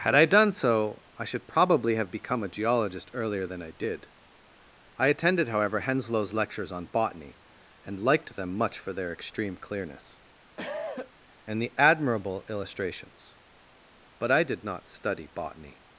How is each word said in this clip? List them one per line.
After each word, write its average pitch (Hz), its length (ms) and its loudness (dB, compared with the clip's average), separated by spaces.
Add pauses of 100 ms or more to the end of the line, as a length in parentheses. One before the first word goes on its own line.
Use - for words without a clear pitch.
Had 113 140 2
I 151 100 10
done 208 260 6
so 110 520 0 (160)
I 117 60 -6
should - 200 -6
probably 156 480 4
have 110 160 0
become 113 320 -4
a 98 80 -4
geologist 104 640 -2
earlier 107 320 -2
than 87 180 -8
I 80 100 -12
did. - 360 -6 (880)
I 131 100 4
attended, 165 420 2
however, 104 320 2
Henslow's 113 500 0
lectures 104 400 -2
on 90 140 -6
Botany, 82 500 -2 (480)
and 98 160 -8
liked 139 380 2
them 92 180 -6
much 107 220 0
for 95 160 -8
their 90 180 -4
extreme 95 460 -6
clearness, - 640 -10 (1200)
and 107 160 -4
the 117 160 -4
admirable 123 720 2
illustrations; - 880 -8 (800)
but 120 140 0
I 147 120 6
did 123 200 -4
not 95 260 -8
study 90 460 -6
botany. 78 480 -10 (160)